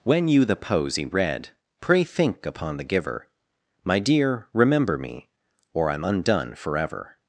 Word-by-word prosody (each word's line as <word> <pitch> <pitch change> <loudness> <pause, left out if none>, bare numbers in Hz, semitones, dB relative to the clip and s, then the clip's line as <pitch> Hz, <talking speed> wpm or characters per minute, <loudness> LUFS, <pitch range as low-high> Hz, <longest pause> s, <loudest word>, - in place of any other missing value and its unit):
When 160 +7 +3
you 140 -4 +6
the 100 -4 +1
posy 70 -6 -2
read, - - -2 0.3
Pray 180 +1 +4
think 170 - -1
upon 75 -2 -6
the 70 - -7
giver, 65 - -3 0.6
My 95 +2 +2
dear, 130 -1 +2
remember 135 +5 +4
me, 65 -1 -11 0.5
Or 80 -2 +1
I'm 75 +4 -4
undone 90 -11 0
forever. - - -5
115 Hz, 150 wpm, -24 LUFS, -, 0.6 s, you